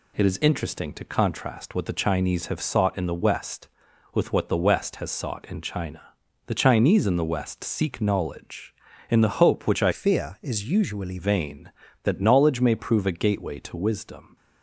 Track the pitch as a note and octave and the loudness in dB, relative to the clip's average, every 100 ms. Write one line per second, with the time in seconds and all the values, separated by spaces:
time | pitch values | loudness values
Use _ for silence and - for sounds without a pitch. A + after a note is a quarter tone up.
0 | _ - G2 F#2+ D3+ C3+ - - D2+ - | _ 2 2 4 2 2 -4 -6 -8 -8
1 | - - G2 - D#2+ D2+ - F2+ E2+ F2 | -4 0 0 0 -10 -10 -6 -4 -4 -2
2 | G#2 F#2 F#2 F2 - E2+ - A2 F#2+ - | 0 2 2 0 -2 -6 -2 2 2 0
3 | F2 F2 G#2 - - - - _ _ _ | -4 0 0 0 -6 -16 -18 _ _ _
4 | _ A2+ - G2 - E2+ F#2 F#2+ - - | _ -4 0 -2 0 0 2 2 -2 -10
5 | E2 - D2+ - - D#2 - F#2+ D#2+ - | -8 -6 -8 -8 -10 -10 -6 -6 -8 -10
6 | - _ _ _ - A2 C#3 A#2 C3 G#3 | -20 _ _ _ -8 0 4 6 6 4
7 | G2+ F2 E2 D#2+ - - - - D#3 - | 2 0 0 -4 -6 -12 -12 -4 -4 -2
8 | G2+ G2 D#2+ - - - - _ _ - | 0 0 -2 -6 -16 -18 -20 _ _ -20
9 | - A2+ A2 - E3+ A2+ - G2 G2 - | 0 2 2 4 4 4 -2 2 2 2
10 | G3 D3 D2+ - D#3 G#2+ G#2 G3+ F#3 G2+ | 0 0 -2 -10 -6 -6 -2 -2 0 -4
11 | F#2 F#2 E2+ G2+ D2+ C#2+ - _ - _ | -6 -4 0 0 -2 -10 -18 _ -20 _
12 | - F2+ G2+ C3 D3+ B2 B2 A2+ - A2 | -4 0 4 6 4 4 2 2 2 2
13 | F#2+ E2+ G#2 G2+ D#2 D2 - E2+ G2+ A2 | 2 0 0 0 -6 -10 -10 -4 -2 -2
14 | - D2 - _ _ _ | -8 -18 -18 _ _ _